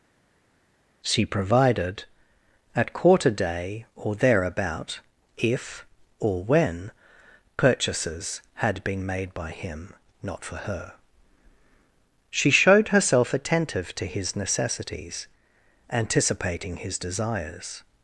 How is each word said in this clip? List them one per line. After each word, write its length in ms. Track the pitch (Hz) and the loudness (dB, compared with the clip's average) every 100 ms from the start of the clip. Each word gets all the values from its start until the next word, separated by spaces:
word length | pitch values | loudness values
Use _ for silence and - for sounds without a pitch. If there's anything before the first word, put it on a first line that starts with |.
| _ _ _ _ _ _ _ _ _ _ | _ _ _ _ _ _ _ _ _ _
She 220 | - - | -2 0
provided: 800 | 101 101 95 120 131 101 90 101 - _ _ _ _ _ _ | 0 -2 2 4 4 2 -4 -6 -16 _ _ _ _ _ _
at 180 | - 113 | -2 -2
quarter 360 | - 170 185 135 | 4 6 6 4
day 560 | 101 90 85 90 107 - | 0 -2 -2 -6 -10 -14
or 200 | - 110 | -8 -6
thereabout 840 | 104 131 107 92 85 92 80 - - _ _ _ - | 2 4 4 2 -2 -2 -4 -8 -12 _ _ _ -2
if 480 | 113 131 - - - _ _ _ | -2 -2 -6 -16 -20 _ _ _
or 240 | 110 90 | -2 -2
when 480 | 101 156 139 85 101 _ _ - - _ _ - | 2 2 2 -4 -12 _ _ -20 -20 _ _ 2
purchases 840 | 135 - - 92 85 80 92 - _ | 2 2 -2 -4 -6 -8 -10 -12 _
had 280 | - 113 95 | -4 -2 -2
been 220 | 104 95 | -4 -4
made 300 | 95 92 95 | -4 -4 -6
by 160 | 92 82 | -8 -10
him 420 | - 92 78 92 - _ _ | -8 -10 -10 -14 -20 _ _
not 220 | 101 85 | -10 -10
for 140 | - - | -12 -10
her 360 | - 87 - - _ _ _ _ _ _ _ _ _ _ _ _ _ | -8 -8 -10 -18 _ _ _ _ _ _ _ _ _ _ _ _ _
she 200 | - 147 | -2 2
showed 380 | - 190 202 214 | 6 8 8 8
herself 460 | 202 - 127 - | 4 6 4 4
attentive 580 | 143 - 165 160 95 87 - | 0 0 0 0 -4 -6 -8
to 100 | 92 | -6
his 300 | 104 87 101 | -4 -4 -4
necessities, 920 | 95 - 123 - - 85 85 - - _ _ _ _ _ - | -2 -2 -2 -4 -8 -8 -10 -12 -14 _ _ _ _ _ -4
anticipating 880 | 120 110 147 - 107 92 85 90 87 | -2 2 2 2 -2 -4 -6 -8 -8
his 200 | 95 - | -8 -8
desires. 840 | 90 95 110 110 78 90 - - _ _ | -6 -4 -2 -4 -6 -12 -14 -16 _ _